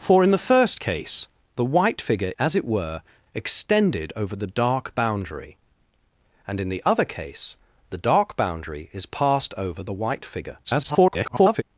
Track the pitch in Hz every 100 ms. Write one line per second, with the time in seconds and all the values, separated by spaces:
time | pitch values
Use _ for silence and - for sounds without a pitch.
0 | - 185 185 196 - 254 247 - - 82
1 | - - - _ _ - 123 160 208 -
2 | - 107 95 - 143 196 120 107 82 80
3 | _ _ _ - - - - 214 202 92
4 | 78 - 101 98 101 117 120 131 - -
5 | 117 104 92 73 76 - _ _ _ _
6 | _ _ _ _ - 101 95 92 175 226
7 | 175 - 76 - - - _ _ _ 90
8 | 117 175 208 - 101 82 82 73 82 98
9 | - - 139 139 - - 95 87 98 98
10 | 110 139 - 95 78 - - 139 - 147
11 | 185 - 98 - 202 220 -